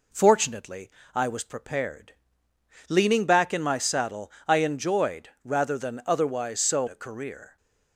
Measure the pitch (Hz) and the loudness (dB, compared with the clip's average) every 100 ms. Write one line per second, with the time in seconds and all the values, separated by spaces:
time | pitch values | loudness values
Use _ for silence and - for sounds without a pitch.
0 | _ - 202 214 131 110 - 92 95 _ | _ 4 6 6 2 -6 -12 -14 -14 _
1 | - 127 127 117 - 123 - 143 117 73 | -6 -2 -2 -4 -10 -12 -6 -4 -4 -8
2 | - _ _ _ _ _ _ - - 170 | -20 _ _ _ _ _ _ -20 0 2
3 | 202 226 185 175 175 175 151 131 - 143 | 4 2 4 4 4 -2 -2 -2 0 -2
4 | 117 104 101 - - 160 156 143 151 202 | -2 -6 -12 -10 0 2 2 -2 -2 0
5 | 135 82 - _ 120 147 135 139 127 120 | 0 -4 -16 _ -4 -2 0 -4 -6 -8
6 | - 160 151 123 120 110 - 147 123 92 | -2 0 0 -2 -6 -2 0 0 -2 -6
7 | 123 113 135 85 - _ _ _ _ | -14 -10 -12 -12 -18 _ _ _ _